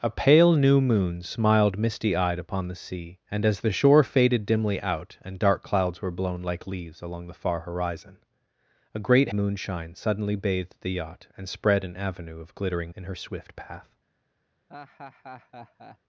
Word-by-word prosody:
A 115 - +1
pale 155 +9 +7
new 140 -2 +5
moon 95 -9 +1
smiled 105 0 +2
misty 110 -1 -1
eyed 90 -1 0
upon 90 +1 -5
the 90 - -8
sea, 90 0 -11
and 105 +1 -3
as 105 -2 +2
the 110 - 0
shore 140 +8 +7
faded 125 -5 +2
dimly 110 -3 0
out - - -5
and 95 0 -11
dark 100 +1 +2
clouds 90 -3 -1
were 95 - -3
blown 90 0 -5
like 90 -1 -6
leaves 90 -4 -10
along 85 0 -9
the 85 - -14
far 85 0 -3
horizon 85 0 -6 0.8
a - - -4
great 125 +5 +4
moonshine 100 -4 -4
suddenly 105 0 -2
bathed 95 -3 -3
the 90 - -4
yacht 90 -1 -8
and 95 -1 -10
spread 100 0 +1
an 90 -1 -11
avenue 90 -4 -8
of 80 - -18
glittering 85 -3 -5
in 95 - -13
her 95 0 -8
swift - - -11
path. - - -16
95 Hz, 170 wpm, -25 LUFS, 90-105 Hz, 0.8 s, pale